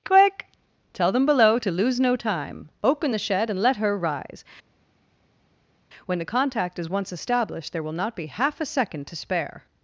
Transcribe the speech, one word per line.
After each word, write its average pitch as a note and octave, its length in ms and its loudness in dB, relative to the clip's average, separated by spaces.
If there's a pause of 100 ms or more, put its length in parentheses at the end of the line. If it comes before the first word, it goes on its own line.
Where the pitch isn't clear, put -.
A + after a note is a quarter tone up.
"Quick! G4 440 6 (460)
Tell F#3 180 2
them C4 160 2
below A#3+ 320 6
to F#3 100 -2
lose A#3 300 0
no B3+ 160 2
time! E3+ 540 -6 (140)
Open C#4 300 2
the A3 60 -2
shed G#3 320 0
and F#3+ 120 -2
let B3+ 140 2
her G3+ 220 0
rise! D#3 480 -6 (1600)
when F3+ 120 -2
the E3+ 60 -4
contact A#3 560 -2
is E3 100 -6
once F#3+ 220 -4
established F3+ 600 -4
there D#3+ 120 -4
will D#3 80 -6
not F3+ 240 -4
be D#3+ 100 -8
half A#3+ 340 -4
a D4 60 -2
second D#3 400 -4
to D#3+ 100 -14
spare!" - 480 -4 (200)